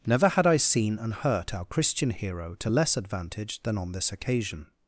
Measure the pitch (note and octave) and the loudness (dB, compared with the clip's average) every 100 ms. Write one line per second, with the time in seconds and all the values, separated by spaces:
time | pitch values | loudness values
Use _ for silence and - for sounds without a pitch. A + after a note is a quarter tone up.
0 | - B2 F#3+ F#3+ F3 D#3 - - G#2+ G#2+ | 2 4 6 6 6 4 4 2 2 0
1 | A2+ G#2+ C#3+ G#2 - G2 F2+ - D#3 - | -4 -2 0 0 -2 -6 -4 0 0 0
2 | C3 - G2+ F2 E2+ F2+ A2 B2 D#3+ - | -2 -2 -4 -4 -8 -6 0 2 2 -2
3 | F#2+ F#2+ F2 - G#2+ - A#2 G#2 F2+ F#2 | -4 -6 -6 -8 -8 -6 -4 -2 -4 -4
4 | - F#2+ - B2 G#2+ D#2+ D2+ _ | -6 -6 -2 -2 -2 -8 -16 _